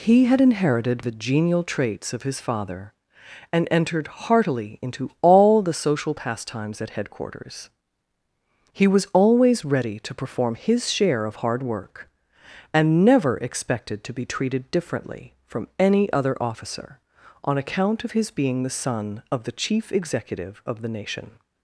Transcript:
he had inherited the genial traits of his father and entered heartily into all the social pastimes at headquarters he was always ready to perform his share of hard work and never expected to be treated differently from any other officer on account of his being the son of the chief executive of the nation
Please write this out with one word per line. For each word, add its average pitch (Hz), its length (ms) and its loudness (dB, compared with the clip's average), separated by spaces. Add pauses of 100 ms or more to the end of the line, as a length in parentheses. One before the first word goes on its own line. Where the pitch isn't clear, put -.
he 247 220 6
had 254 160 4
inherited 131 640 2
the 120 80 -2
genial 151 540 0
traits - 480 -4
of 120 100 -8
his 135 160 -6
father 101 540 -6 (580)
and 165 220 0
entered 160 340 0
heartily 131 720 -2
into 123 300 -6 (100)
all 202 420 8
the 170 100 -2
social 151 420 -2
pastimes 110 640 -8
at 110 100 -6
headquarters - 800 -10 (1040)
he 196 140 4
was 196 220 2
always 233 560 4
ready 120 340 -2
to - 160 -12
perform 123 400 -2
his 240 340 0
share 135 360 2
of 107 160 -8
hard 123 240 -2
work - 440 -8 (640)
and 156 320 4
never 208 340 4
expected - 680 -6
to 123 80 -12
be 127 120 -8
treated 131 460 -4
differently - 640 -6 (100)
from - 220 -8 (100)
any 196 360 4
other 135 280 -2
officer - 600 -8 (420)
on 139 160 -2
account 196 460 -2
of 226 80 -8
his 220 180 -2
being 127 320 -2
the 131 80 -2
son 110 600 -6
of 123 140 -4
the 123 80 -6
chief - 380 -4
executive 107 760 -6
of 113 160 -8
the 117 60 -6
nation 107 500 -10 (240)